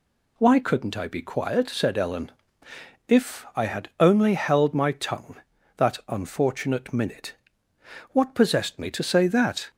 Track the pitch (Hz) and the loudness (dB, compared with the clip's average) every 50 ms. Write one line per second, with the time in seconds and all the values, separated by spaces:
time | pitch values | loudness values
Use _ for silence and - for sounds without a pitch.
0 | _ _ _ _ _ _ _ _ 220 233 262 269 254 - - - - 101 98 104 | _ _ _ _ _ _ _ _ 4 6 6 4 4 0 -2 -2 -2 -6 -6 -6
1 | 90 - - 85 - - - 131 - 101 131 226 254 - - - - 135 98 107 | -8 -6 -8 -10 -10 -6 -6 -4 -4 -2 -2 -2 -2 -2 -4 -2 -2 0 0 0
2 | 92 87 90 87 82 - _ _ _ _ _ _ _ - - - - - _ _ | -2 -2 -4 -6 -8 -10 _ _ _ _ _ _ _ -20 -20 -20 -20 -20 _ _
3 | _ - 233 254 247 - - - - - _ 123 113 101 107 104 - - _ - | _ 4 4 4 4 0 -16 -16 -18 -8 _ -4 -4 -4 -4 -8 -10 -12 _ 4
4 | 170 175 202 208 214 214 202 - - - 147 147 147 147 147 143 139 147 143 - | 6 6 6 6 4 2 0 0 0 0 2 2 2 2 0 0 -2 -2 -2 -4
5 | - - - - - - - - _ _ _ _ _ _ _ - 131 117 - - | -6 -8 -8 -8 -10 -20 -20 -20 _ _ _ _ _ _ _ 0 0 0 0 -4
6 | _ - 120 101 92 - - - 143 131 - - - 139 131 123 - - - 117 | _ -8 -6 -6 -6 -8 -2 -2 -2 -2 -2 -4 -4 -4 -4 -4 -4 -4 -4 -2
7 | 117 117 - - - - - _ _ _ _ _ _ _ _ _ _ - - - | -2 -4 -6 -12 -18 -18 -18 _ _ _ _ _ _ _ _ _ _ -20 -20 -20
8 | - _ _ 262 262 262 _ - 226 180 - 123 - - _ - 80 90 - - | -20 _ _ 0 0 0 _ 2 2 2 2 -2 -2 -4 _ -8 -10 -8 -6 -6
9 | - - - 180 185 180 185 - 240 - - - - - _ | -6 0 2 2 2 4 2 0 0 0 -2 -6 -12 -12 _